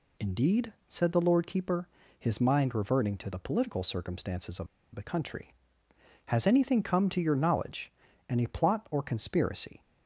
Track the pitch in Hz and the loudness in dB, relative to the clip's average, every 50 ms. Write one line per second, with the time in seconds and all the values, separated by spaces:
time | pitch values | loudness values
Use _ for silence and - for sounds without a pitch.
0 | _ _ _ _ 107 98 92 104 123 170 208 233 233 226 - _ _ _ - - | _ _ _ _ -4 -4 0 2 2 4 2 2 0 -4 -12 _ _ _ -2 0
1 | 175 170 170 175 170 175 175 170 170 - - 190 185 - 180 175 175 _ _ _ | 0 2 2 4 4 6 4 4 2 0 -4 -4 -2 -2 -4 -4 -4 _ _ _
2 | - - _ _ - 117 110 - 123 123 139 147 139 127 - 110 101 - 127 135 | -20 -20 _ _ -2 -2 2 2 4 4 4 4 2 2 0 -2 0 2 2 2
3 | 113 104 98 92 - 98 95 95 _ - 139 220 254 - - 95 90 - - 90 | 2 0 -2 -4 -6 -6 -8 -6 _ -4 -2 -2 -2 -2 -2 -4 -4 -2 -4 -4
4 | 87 - 87 - - 101 92 87 - - 87 - 82 - _ _ _ _ - 101 | -4 -4 -8 -6 -4 -4 -4 -4 -6 -6 -8 -8 -10 -10 _ _ _ _ -14 -14
5 | - - - 170 147 - - - - - _ _ _ _ _ _ _ _ _ _ | -10 -4 -4 -4 -4 -4 -10 -12 -12 -14 _ _ _ _ _ _ _ _ _ _
6 | _ - - _ _ - 120 117 - 190 240 277 254 - 262 226 190 - - 185 | _ -20 -20 _ _ 0 0 2 4 4 4 4 4 4 2 0 2 2 0 2
7 | 202 185 - 185 170 160 147 135 151 170 160 92 - - - - - - _ _ | 2 2 0 0 0 2 2 2 2 2 2 0 -2 -6 -10 -12 -14 -14 _ _
8 | _ _ _ _ _ - 123 120 120 - - - 160 175 214 214 _ - 156 143 | _ _ _ _ _ -2 0 0 0 -2 0 2 2 2 2 0 _ -4 -4 -4
9 | 139 - 120 110 - - - 120 123 - - - - - - - _ _ _ _ | -2 -2 -4 -4 -2 -2 0 0 0 0 -2 -6 -8 -8 -12 -18 _ _ _ _
10 | _ | _